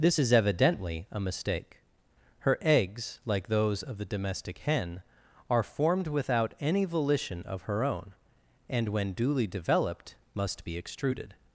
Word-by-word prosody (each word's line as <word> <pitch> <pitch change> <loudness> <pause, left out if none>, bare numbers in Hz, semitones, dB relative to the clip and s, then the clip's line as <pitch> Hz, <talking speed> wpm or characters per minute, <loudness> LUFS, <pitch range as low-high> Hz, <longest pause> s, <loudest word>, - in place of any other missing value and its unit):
This 170 0 +5
is 135 -6 +3
evidently 100 -5 +4
a 105 - -5
mistake. 95 -2 -4 0.6
Her - - +4
eggs, 120 - +2
like 100 -5 -1
those 105 -2 +2
of 115 0 -8
the 105 - -5
domestic 95 -2 -5
hen, 95 - -1 0.5
are 120 -2 +4
formed 170 - +1
without 130 -7 +1
any 185 +7 +2
volition 145 - 0
of 95 -1 -6
her 105 +4 -1
own, 100 -8 -3 0.6
and 115 -4 0
when 100 -2 -1
duly 125 +1 +1
developed, 90 -2 0 0.2
must 100 -1 -3
be 85 - -6
extruded. 130 +9 -4
110 Hz, 145 wpm, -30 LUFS, 95-140 Hz, 0.6 s, This